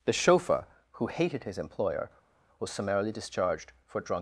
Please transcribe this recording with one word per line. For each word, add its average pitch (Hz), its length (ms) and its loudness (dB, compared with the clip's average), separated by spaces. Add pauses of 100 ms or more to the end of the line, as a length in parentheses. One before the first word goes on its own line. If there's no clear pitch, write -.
The 117 80 2
chauffeur, 175 520 4 (280)
who 117 140 -4
hated 156 360 -2
his 98 160 -8
employer, 82 500 -4 (500)
was 101 100 -6
summarily 101 420 -2
discharged 92 600 -2 (140)
for - 160 -6
drunk. - 200 -4